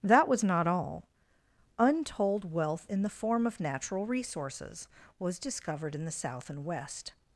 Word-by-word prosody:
That 240 +10 +9
was 245 -4 +3
not 170 -3 +4
all. 175 +1 0 0.7
Untold 210 - +3
wealth 160 -1 -1
in 200 -1 0
the 210 - +1
form 230 +3 +1
of 225 -1 -4
natural 160 +5 -2
resources 210 - -5 0.3
was 180 -1 -3
discovered 155 - -5
in 155 +2 -5
the 165 - -5
South 125 -5 -5
and 145 -1 -8
West. 170 -2 -6
180 Hz, 155 wpm, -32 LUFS, 160-225 Hz, 0.7 s, That